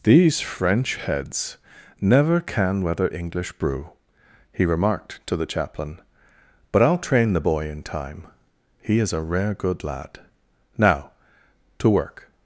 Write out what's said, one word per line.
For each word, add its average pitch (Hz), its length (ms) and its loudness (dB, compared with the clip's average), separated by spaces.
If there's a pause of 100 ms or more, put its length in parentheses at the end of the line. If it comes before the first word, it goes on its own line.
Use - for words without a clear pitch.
"These 151 360 6
French 98 560 -2
heads - 640 -6 (420)
never 147 400 4
can 98 420 -2
weather 87 320 0
English 85 400 -6
brew," 71 380 -4 (600)
he - 140 0
remarked 87 600 -2
to 87 100 -2
the 80 80 -2
Chaplain. 76 560 -8 (720)
"But 101 100 4
I'll 151 160 4
train 117 360 2
the 85 60 2
boy 78 300 0
in 76 140 -10
time. 78 420 -10 (560)
He 107 180 0
is 104 140 -2
a 80 80 -2
rare 92 320 -2
good 92 300 -4
lad. 69 360 -10 (560)
Now, 90 360 2 (680)
to 120 120 2
work." - 420 -2 (140)